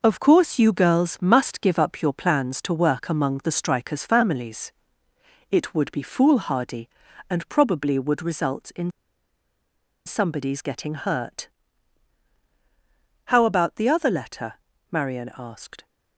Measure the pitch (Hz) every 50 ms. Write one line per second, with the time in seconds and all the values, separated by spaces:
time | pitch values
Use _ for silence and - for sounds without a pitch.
0 | - 226 202 - - 285 302 359 349 - - - 220 220 190 - 185 175 170 170
1 | 175 170 - - 180 180 220 269 262 - - - - 190 170 - 156 156 - -
2 | - 147 - - - 180 160 139 131 127 131 - - - 170 156 170 156 131 127
3 | - - 160 151 147 135 135 139 _ 165 - - - - 135 123 - - 156 147
4 | - - 226 240 226 208 151 123 120 113 110 - - - _ _ _ _ _ _
5 | _ _ _ _ _ _ _ _ _ _ - 180 - - - 156 143 - - -
6 | 131 - - - 254 302 302 220 170 - 139 127 123 - - 117 117 _ _ _
7 | _ _ - - - _ 180 170 - _ - 294 294 233 180 151 151 143 139 135
8 | 127 143 147 - 156 170 160 - - 131 139 - _ - - - 175 175 - _
9 | _ _ _ _ _ _ _ _ _ _ _ _ _ _ _ _ _ _ _ _
10 | _ - - - 202 175 151 147 139 135 139 139 - 147 135 - - 151 156 143
11 | - 202 160 131 120 - _ - - _ _ _ _ _ _ _ _ _ _ _
12 | _ _ _ _ _ _ _ _ _ _ _ _ _ _ _ _ _ _ _ _
13 | _ _ _ _ _ - 247 240 233 220 180 185 170 - _ - 220 240 302 339
14 | - 262 196 139 110 - - - 123 110 - _ _ _ _ _ _ _ - 160
15 | 143 135 127 123 120 127 - - 123 117 113 - - - - - _ _ _ _
16 | _ _ _